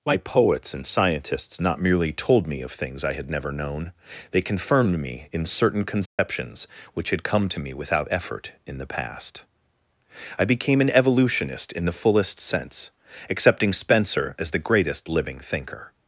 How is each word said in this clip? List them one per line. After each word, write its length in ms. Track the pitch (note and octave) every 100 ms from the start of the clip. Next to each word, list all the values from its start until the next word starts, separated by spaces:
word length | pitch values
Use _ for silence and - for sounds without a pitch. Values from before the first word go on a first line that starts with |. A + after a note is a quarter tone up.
My 140 | D3 C#3+
poets 560 | - C3+ A2 C#2 -
and 120 | C#2
scientists 720 | C2+ - F#2+ D#2 - - - -
not 200 | F2 -
merely 320 | F2+ F2+ D#2+
told 360 | D2 - B2 D#2
me 160 | C#2
of 80 | B1+
things 320 | - B1+ C2+
I 100 | C#2+
had 160 | C#2+ C#2
never 220 | D2+ C#2+
known, 400 | C#2+ D2 D2 E2+ _ - - -
they 100 | F#2
confirmed 580 | - G2 - C#3 A#2 E2+
me 280 | C2+ B1 C#2+
in 140 | E2
certain 380 | D#2+ - A2+ G#2
conceptions 840 | G2 G#2+ F#2 - F#2+ - A#1+ A1 - - -
which 160 | - E2
had 100 | F#2+
come 260 | - G#2 G2
to 100 | -
me 160 | C#2
without 320 | C2+ D2+ D#2 D2
effort 440 | F2+ - - - _
in 140 | - C2+
the 80 | C2+
past. 580 | - A#1+ - - - _ _ _ _ _ _ _ - - -
I 60 |
became 360 | G2+ B2 - C#3
an 100 | C#3
evolutionist 840 | B2 C3 B2+ B2+ - C#2 B1 -
in 120 | -
the 140 | E2+ E2
fullest 400 | A2+ G#2 F#2+ -
sense, 540 | - E2+ C2 - - _ _ - -
accepting 440 | - B2+ - G#2
Spencer 640 | F#2+ - A2+ G2+ - C#2 -
as 140 | F2+
the 120 | F2
greatest 440 | - A2 D#2 C#2+ -
living 320 | E2 D2+ C2
thinker. 500 | - D2+ C#2 - - _